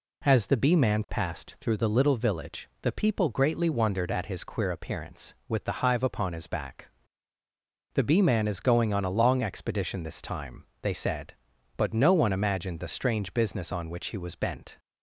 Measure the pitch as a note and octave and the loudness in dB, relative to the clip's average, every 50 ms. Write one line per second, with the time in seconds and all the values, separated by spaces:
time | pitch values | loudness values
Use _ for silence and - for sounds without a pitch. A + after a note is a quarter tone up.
0 | _ _ _ _ - D3 C3+ B2 - - C#3+ A2+ - D3 F3 E3+ B2+ G#2+ G#2+ G#2+ | _ _ _ _ 4 6 6 6 6 2 2 4 4 4 6 6 6 4 4 0
1 | A2 _ - A#2 F#2+ E2+ - - - - - _ - A#2+ A2 G2 A#2 G#2+ G#2+ A#2+ | 0 _ -2 -2 0 -2 -4 -8 -10 -14 -16 _ -2 -2 0 2 2 2 4 4
2 | C3+ D3 C3+ A2+ A2+ A2+ F#2 D#2+ D2 - - - - _ _ _ - A#2+ - - | 4 4 2 2 2 0 0 0 -6 -8 -10 -12 -14 _ _ _ -4 -4 -2 2
3 | - G#3+ G3+ - F#3 C3+ A2 - C3+ D#3 E3 D#3+ E3+ E3+ D3 A#2 A2+ G#2+ G2 F#2 | 0 0 2 2 0 0 2 2 2 2 2 0 -2 0 2 2 0 2 2 0
4 | F2+ E2+ - F#2 F2+ - G2 F2 - - - - G#2 F#2 F2 - - - A2 E2 | -2 0 -2 -4 -2 -4 -6 -6 -6 -6 -4 -2 -2 -2 -2 -4 -4 -6 -6 -6
5 | D#2 - - - - - - _ _ _ A#2 G#2+ _ - G2 - - B2+ B2 A#2 | -6 -8 -10 -10 -12 -12 -12 _ _ _ -4 -2 _ -4 -4 0 0 0 2 2
6 | B2 B2+ - - G2+ F#2+ E2+ E2 - - - D#2+ C#2 C2 - - - - _ _ | 0 -2 -2 -2 -4 -2 -2 -6 -6 -6 -6 -6 -6 -8 -14 -16 -20 -20 _ _
7 | _ _ _ _ _ _ _ _ _ _ _ _ _ _ _ _ _ _ _ C#3+ | _ _ _ _ _ _ _ _ _ _ _ _ _ _ _ _ _ _ _ -2
8 | B2 A2 D#3 G3 G3 D3+ A#2+ A2 G#2+ G#2+ G2+ - - B2+ A#2+ A#2+ A#2 G#2+ G#2 G2+ | 2 2 4 4 4 4 4 2 2 0 -2 0 2 2 4 4 4 2 0 0
9 | F#2+ F#2 F#2+ A2 A2+ B2 C3 B2+ A#2+ G2 - - - A#2 F#2+ G2 F#2 - - F#2+ | 0 0 0 2 2 4 2 2 -2 -4 -6 -6 -6 -4 -2 -2 -2 -2 -4 -6
10 | D#2+ D#2+ - - - - F#2+ D#2 C#2+ C2 B1 G#1+ - _ _ _ - G#2+ F2+ - | -6 -6 -6 -6 -6 -6 -6 -6 -6 -10 -12 -16 -20 _ _ _ -4 -4 -2 0
11 | - G2+ E2 D2 D2+ - - _ _ _ _ _ _ _ _ - A2 F#2 F#2+ A2+ | -2 -2 -4 -4 -8 -14 -18 _ _ _ _ _ _ _ _ -2 -2 0 2 4
12 | B2+ E3 F#3+ F3 B2+ G#2 G2 F#2+ G#2 G#2 G2 F#2 - F#2+ F2 E2 E2+ D#2+ - - | 4 4 6 4 4 2 2 2 0 0 0 -2 -4 -6 -6 -6 -4 -4 -4 -2
13 | - B2+ A2+ G#2+ G2 - - A#2+ A2+ G2+ - G2+ E2+ - - F2 E2+ D#2+ E2+ F2 | -2 0 0 0 -4 -2 0 0 0 0 -2 -4 -4 -4 -4 -4 -4 -6 -6 -6
14 | - - - G2 F2 F2 - _ G#2+ F#2+ D#2+ - - - - _ _ _ _ _ | -6 -6 -6 -6 -6 -8 -6 _ -4 -4 -4 -8 -12 -16 -18 _ _ _ _ _